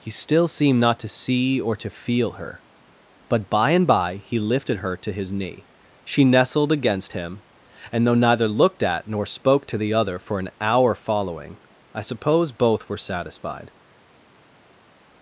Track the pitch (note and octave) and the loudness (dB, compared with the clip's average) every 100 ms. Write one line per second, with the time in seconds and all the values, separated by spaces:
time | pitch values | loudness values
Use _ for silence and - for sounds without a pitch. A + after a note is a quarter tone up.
0 | - - - D#3+ E3+ - D3 B2 A#2+ A#2 | -10 -8 0 2 2 2 2 4 4 2
1 | A2+ - - B2+ B2+ C3 G#2 G#2+ G#2 - | -4 -8 -2 0 0 0 -2 -4 -6 -8
2 | - A#2+ A2 - E2 - _ _ _ _ | -2 0 0 -4 -14 -14 _ _ _ _
3 | _ _ _ A#2 G2 G#2+ B2 F3+ E3 G#2 | _ _ _ -2 2 0 4 2 4 2
4 | F2+ F#2+ - A#2 G#2+ C3 - G#2+ G#2 F2+ | 0 -6 -6 -4 0 -2 -2 -4 -4 -6
5 | - G2 F#2+ G2 F#2 E2+ _ _ _ _ | -8 -8 -6 -6 -6 -12 _ _ _ _
6 | - - C3+ B2+ B2+ D3+ D3 D#3 A#2+ G2 | -6 2 6 6 4 0 0 0 0 -2
7 | - F#2+ E2+ F#2 _ _ _ - - A#2 | -6 -10 -10 -12 _ _ _ -20 -6 0
8 | A#2+ A#2+ A#2+ A#2 A2 G#2+ F#3 - G2 E2+ | 2 4 4 4 2 2 2 2 -2 -2
9 | G#2+ G#2+ G2+ - C3+ C#3 - A2 G#2+ A2 | -4 -6 -6 -2 2 2 0 -4 -2 0
10 | G2 F2+ - G2+ F#2+ _ G#2+ B2 B2 G2+ | -2 -6 -6 -6 -6 _ 0 2 2 0
11 | - G#2 F#2+ D#2+ D2 G#2 _ _ _ A2 | -2 -2 -2 -8 -14 -18 _ _ _ -10
12 | G#2+ A#2 D3+ E3 E3 A#2 A#2+ G#2+ - G2+ | -8 -4 0 2 0 0 2 2 -2 -10
13 | - F#2 E2 - E2 C#2+ - _ _ _ | -6 -8 -8 -10 -12 -12 -16 _ _ _
14 | _ _ _ _ _ _ _ _ _ _ | _ _ _ _ _ _ _ _ _ _
15 | _ _ | _ _